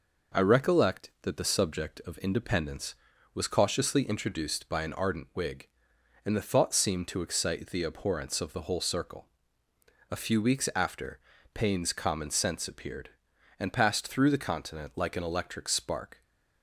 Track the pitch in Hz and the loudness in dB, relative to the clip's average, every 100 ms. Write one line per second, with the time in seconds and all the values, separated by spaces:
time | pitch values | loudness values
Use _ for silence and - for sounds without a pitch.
0 | _ _ _ 95 95 123 139 175 101 - | _ _ _ 2 6 6 6 6 4 2
1 | - _ - - 85 - 90 78 78 - | -16 _ -6 -2 0 2 2 0 -6 -8
2 | - 80 98 98 - 92 73 71 - - | -12 -6 -2 -2 2 0 0 -6 -10 -12
3 | _ _ _ - - - 101 - 131 143 | _ _ _ -6 0 4 4 4 2 2
4 | 123 87 110 82 76 - - 80 80 - | 2 -2 -2 -4 -4 -6 -4 -2 -2 0
5 | 95 82 65 95 82 67 - _ _ _ | -2 -2 -6 -4 -4 -6 -16 _ _ _
6 | _ _ - 104 - 131 160 - - 90 | _ _ -2 -2 2 2 4 2 0 -2
7 | 90 95 85 - 87 85 - 92 80 - | -4 -4 -2 -2 -2 -4 -4 -2 -2 -2
8 | 104 82 69 - 85 87 85 90 - 87 | -2 -2 -4 -6 -4 -6 -4 -2 0 -2
9 | - - - _ _ _ _ _ _ _ | -4 -12 -18 _ _ _ _ _ _ _
10 | _ 87 - 110 113 135 - 92 87 - | _ -8 2 4 4 2 0 0 -2 -2
11 | - - _ - _ - 107 95 85 - | -10 -10 _ -20 _ 0 0 2 -2 -2
12 | - 78 73 - 95 82 - 78 71 67 | -2 -2 -2 -2 -2 -2 -8 -8 -10 -10
13 | - _ _ _ _ _ 98 - 107 - | -14 _ _ _ _ _ -4 4 4 2
14 | - - 143 143 - 80 - 80 73 - | -4 2 4 4 -2 -4 -4 -10 -8 -4
15 | 87 - 85 87 - - - - - 80 | -2 -2 -2 -2 -4 -10 -2 -4 -2 -6
16 | - - _ _ _ _ | -6 -18 _ _ _ _